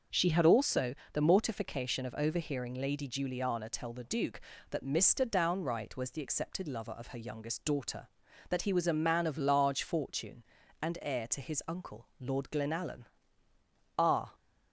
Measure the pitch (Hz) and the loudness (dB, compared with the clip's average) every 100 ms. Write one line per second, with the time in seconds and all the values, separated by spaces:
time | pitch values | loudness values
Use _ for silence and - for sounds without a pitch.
0 | _ - 180 160 160 226 - - 127 135 | _ 2 4 6 8 8 6 0 -2 -6
1 | - 147 151 190 - - 143 135 127 - | -6 2 6 6 4 -4 -6 -4 -4 -4
2 | 127 - 151 170 - 131 123 127 139 143 | -4 -2 0 0 -4 -4 -4 -4 -2 -2
3 | 139 135 135 127 127 117 113 - 120 120 | -4 -4 -2 -2 -2 -2 -4 -6 -6 -8
4 | 120 233 151 - - - - - 139 151 | -4 0 0 -4 -16 -20 -8 -6 0 4
5 | - - 247 190 170 190 147 117 107 - | 4 4 2 2 2 0 -2 -2 -4 -6
6 | 127 160 135 - - - 170 123 113 110 | -6 -6 -6 -4 -4 -4 -4 -4 -6 -10
7 | 120 120 113 113 110 - - 143 - - | -10 -8 -8 -8 -8 -6 -2 -2 -2 -10
8 | - _ _ - - 175 208 180 170 156 | -14 _ _ -20 -4 -2 2 2 2 2
9 | 160 170 170 139 139 143 139 139 - 165 | 2 2 2 0 4 4 4 2 -2 -2
10 | 135 - 107 107 - - - - 165 165 | -2 -6 -8 -14 -20 -20 -20 -6 -4 -2
11 | 147 127 113 - 120 156 - 175 - 110 | -2 -4 -2 -6 -4 -6 -4 -8 -8 -14
12 | - _ 127 135 135 147 143 160 160 - | -16 _ -2 -2 -2 -2 -2 -2 -4 -8
13 | 123 _ _ _ _ _ _ _ _ - | -16 _ _ _ _ _ _ _ _ 2
14 | 165 135 - - _ _ _ | 4 4 0 -16 _ _ _